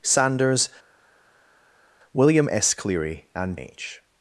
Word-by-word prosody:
Sanders, 130 -1 +3 1.4
William 150 +2 +4
S. 105 -2 +3
Cleary 80 -6 -6
and 90 0 -6
H. 65 - -13
110 Hz, 85 wpm, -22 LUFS, 90-130 Hz, 1.4 s, William